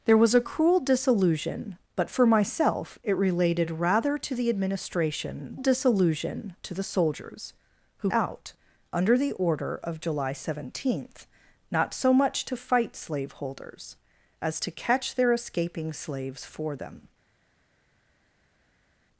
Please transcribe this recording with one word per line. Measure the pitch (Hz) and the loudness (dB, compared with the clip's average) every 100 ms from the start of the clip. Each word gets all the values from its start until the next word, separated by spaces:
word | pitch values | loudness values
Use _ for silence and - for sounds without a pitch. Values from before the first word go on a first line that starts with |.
There | - 220 | 6 6
was | 226 | 8
a | 240 | 6
cruel | 240 - 320 359 | 2 2 4 4
disillusion, | 269 254 - 220 180 160 156 - - 175 _ | 4 2 4 4 4 2 -2 -6 -8 -12 _
but | - 175 | -4 -2
for | - | 4
myself | 233 220 208 - 269 92 - - | 6 6 2 2 0 0 -8 -8
it | 226 | -2
related | 185 190 175 175 170 165 | 0 2 2 2 2 -2
rather | 165 170 208 277 285 | 0 2 2 2 -4
to | - | -4
the | 240 233 | -2 0
administration | 202 190 196 - 175 160 - 143 139 147 269 | 0 -2 -4 -4 -2 -2 -2 -8 -10 -10 -2
disillusion | 262 254 262 202 175 156 139 - 190 - | 0 2 2 4 4 2 -4 -6 -10 -14
to | - | -10
the | 170 | -8
soldiers, | 196 - 160 143 - - - _ _ _ _ _ | -4 0 0 0 -12 -14 -18 _ _ _ _ _
who | 196 | 0
out | 226 185 - - _ _ _ _ | 0 -2 -6 -18 _ _ _ _
under | 170 185 247 | -2 2 4
the | 285 | 2
order | - 180 151 139 147 | 0 0 0 -4 -6
of | - 160 | -6 -6
July | 165 147 135 | -4 -2 -4
seventeenth | 139 - 151 254 - 269 170 - - - _ _ _ _ | -6 -6 -8 -8 -4 -2 -2 -6 -18 -20 _ _ _ _
not | 165 - | -2 -2
so | - 262 | 0 4
much | 254 277 - | 4 4 -2
to | - | -6
fight | 254 - 247 233 | -8 0 0 0
slaveholders | - - 147 139 - 135 135 - - - - _ _ _ _ | -8 -6 -6 -6 -8 -10 -8 -14 -16 -18 -18 _ _ _ _
as | 160 160 | -6 -4
to | - | -6
catch | - - 254 - | -6 0 0 0
their | - 247 | 0 2
escaping | 240 - - 170 165 160 | 2 -2 -4 -4 -4 -6
slaves | 151 - 135 135 139 | -8 -8 -6 -6 -8
for | - - 156 | -14 -8 -6
them. | 143 - 80 - _ _ _ _ _ _ _ _ _ _ _ _ _ _ _ _ _ _ _ _ | -6 -10 -14 -20 _ _ _ _ _ _ _ _ _ _ _ _ _ _ _ _ _ _ _ _